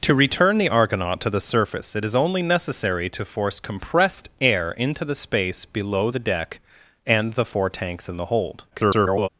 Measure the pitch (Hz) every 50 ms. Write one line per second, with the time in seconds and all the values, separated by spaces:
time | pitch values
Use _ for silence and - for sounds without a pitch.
0 | - - 147 131 139 139 - - 175 190 208 220 196 143 110 117 113 104 117 98
1 | 90 87 87 80 - 110 101 98 - - - 117 104 - - - - - - 107
2 | 104 107 107 127 147 175 190 185 175 170 175 170 - - 131 - - 101 92 87
3 | 87 92 - - 104 - - 110 101 101 - - - - 107 95 - - - 165
4 | 185 190 - - - - _ _ 135 127 107 90 85 85 - - 120 139 151 -
5 | 165 147 143 - - - - 107 92 90 87 - - _ - 110 98 101 101 95
6 | 101 117 127 127 117 110 92 82 82 - - - _ _ _ - _ _ _ _
7 | _ - 117 110 107 113 107 123 113 - - 104 95 92 - - 95 90 87 87
8 | - - 87 87 87 - 120 113 92 - - - - _ _ - 113 104 95 110
9 | 101 92 95 104 104 95 _